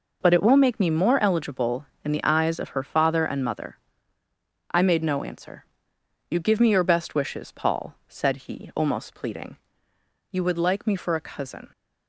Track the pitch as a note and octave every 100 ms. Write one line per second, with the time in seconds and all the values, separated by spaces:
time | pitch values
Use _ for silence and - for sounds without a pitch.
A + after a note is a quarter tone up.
0 | _ _ F3 E3+ A3 C#4 C4+ - F3 D#3+
1 | G3+ C4+ G3+ F3 - B2+ A#2+ B2 - _
2 | D3 D3+ - D#3+ D#3+ E3 - C3+ C3 D#3+
3 | D#3+ D#3+ D#3+ C#3 B2+ - - - _ _
4 | _ _ _ _ _ _ _ F3 F#3 E3
5 | D#3+ C#3 A#2+ - - - _ _ _ _
6 | _ _ _ E3+ F#3 G#3+ A#3 G3+ F3 E3+
7 | - D3+ C#3 - - - A#2+ E2 - -
8 | _ - C#3 C3+ - - E3 - D3+ A#2
9 | - - A#2+ E2 - - _ _ _ _
10 | _ _ _ F#3 F3 E3+ F3 G3 - F#3+
11 | - E3 - - C3+ - - _ _ _